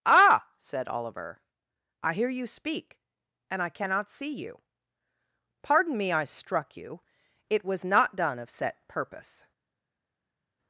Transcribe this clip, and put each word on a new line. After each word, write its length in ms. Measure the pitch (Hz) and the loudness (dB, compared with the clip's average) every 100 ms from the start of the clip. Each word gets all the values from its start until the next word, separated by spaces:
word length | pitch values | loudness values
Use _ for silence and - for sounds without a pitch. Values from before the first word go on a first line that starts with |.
"Ah!" 440 | - 320 403 175 - _ | 8 8 8 6 0 _
said 300 | - 135 127 | -8 -6 -4
Oliver, 540 | 120 117 98 85 85 _ _ _ _ _ _ | -4 -6 -8 -12 -12 _ _ _ _ _ _
"I 120 | 165 | -4
hear 180 | 165 247 | -2 -2
you 160 | 254 247 | -4 -8
speak, 540 | - 311 311 _ - _ _ _ _ _ | -8 -6 -8 _ -20 _ _ _ _ _
and 120 | 190 | -6
I 80 | 175 | -6
cannot 380 | - 196 190 202 | -4 -2 -2 -4
see 260 | - 285 | -10 -8
you. 260 | 247 110 - _ _ _ _ _ _ _ _ _ _ | -8 -10 -12 _ _ _ _ _ _ _ _ _ _
Pardon 360 | - 302 339 233 | 2 2 2 0
me 140 | 190 | 0
I 120 | 160 | 0
struck 520 | 147 - - 175 143 - | -2 -8 -2 -4 -4 -16
you; 260 | 92 165 _ _ _ _ _ | -14 -14 _ _ _ _ _
it 140 | 214 | -2
was 200 | 185 190 | 0 -4
not 320 | 185 202 254 185 | 2 2 2 0
done 220 | 160 120 | -2 -2
of 120 | 120 | -10
set 380 | - 127 - - | -6 -6 -6 -10
purpose." 580 | - 135 - - - - _ _ _ _ _ _ _ _ _ _ _ | -6 -6 -10 -16 -18 -20 _ _ _ _ _ _ _ _ _ _ _